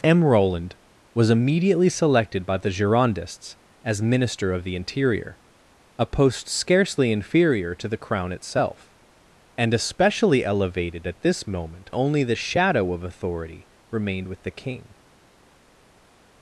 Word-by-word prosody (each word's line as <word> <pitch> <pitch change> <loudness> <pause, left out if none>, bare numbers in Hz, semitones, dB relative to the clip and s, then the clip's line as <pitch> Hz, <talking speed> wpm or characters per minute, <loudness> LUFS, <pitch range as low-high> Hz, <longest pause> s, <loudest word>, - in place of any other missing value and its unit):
M. 165 +2 +6
Roland 95 - +2 0.4
was 115 -1 +3
immediately 170 +10 +4
selected 120 - +2
by 95 +1 -2
the 100 +2 -3
Girondists 105 -2 0 0.3
as 110 -2 -2
Minister 115 -4 0
of 90 -1 -4
the 90 0 -6
Interior, 105 +4 -2 0.6
a - - +1
post 135 -3 +1
scarcely 180 - +2
inferior 105 - +2
to - - -8
the 110 - -5
crown 95 -5 -4
itself, 90 - -4 0.6
and 115 -1 +1
especially 185 - +3
elevated 90 -4 -3
at 90 0 -8
this 175 +1 0
moment 90 -1 -10
only 140 +4 +1
the 120 -4 0
shadow 175 - +1
of 90 -1 -6
authority 90 -1 -9 0.2
remained 100 -4 -4
with 95 0 -13
the 95 - -7
king. 125 +5 -12
110 Hz, 130 wpm, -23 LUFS, 90-135 Hz, 0.6 s, M